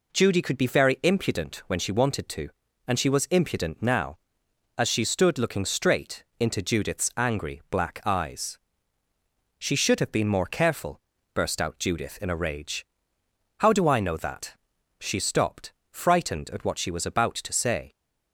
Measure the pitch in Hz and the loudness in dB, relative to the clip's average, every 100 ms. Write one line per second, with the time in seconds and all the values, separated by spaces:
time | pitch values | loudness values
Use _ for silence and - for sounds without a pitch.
0 | _ - 190 180 - 139 123 147 135 135 | _ 4 4 4 0 0 2 4 4 4
1 | 165 190 - - 73 - - 90 - 101 | 2 2 0 -2 -6 -10 -4 -2 0 2
2 | 139 - - - 71 _ _ _ - 123 | 2 0 -8 -8 -8 _ _ _ -4 0
3 | 139 139 - 180 156 92 85 80 113 120 | 2 2 2 2 2 -2 -4 -2 0 0
4 | 69 73 _ _ _ _ _ - 120 - | -2 -10 _ _ _ _ _ -2 0 0
5 | 110 - 180 156 117 101 95 - 185 92 | -2 2 2 4 -2 -2 -4 -2 0 0
6 | - - _ _ 117 - 92 113 87 82 | -2 -16 _ _ -2 -2 0 0 0 -4
7 | - - 123 107 78 69 _ 95 85 - | -6 -2 -2 -2 -6 -10 _ -2 -2 -4
8 | 104 92 76 65 - - _ _ _ _ | 0 0 -2 -8 -10 -12 _ _ _ _
9 | _ _ _ _ _ _ - 139 - 247 | _ _ _ _ _ _ -2 0 2 2
10 | 131 110 104 98 87 - 165 151 - 69 | 2 2 2 2 0 2 0 0 -10 -12
11 | _ _ _ - 82 - 80 - 98 82 | _ _ _ -2 -2 -2 -4 -2 -2 -2
12 | 69 - 92 82 85 73 73 - - _ | -6 -6 -6 -2 -4 -4 -8 -10 -10 _
13 | _ _ _ _ _ _ 214 202 165 127 | _ _ _ _ _ _ 2 4 4 4
14 | 95 80 76 65 - _ _ _ _ _ | 2 -2 -6 -8 -14 _ _ _ _ _
15 | - 101 - 160 98 - - _ _ - | -6 -4 0 0 0 -4 -20 _ _ -2
16 | - 175 - 80 73 - 101 - - 85 | 2 2 2 -6 -6 -6 -4 -4 -6 -4
17 | 90 113 117 - - - 123 98 64 _ | -2 0 -2 -2 -6 -2 -2 -2 -6 _
18 | _ _ _ | _ _ _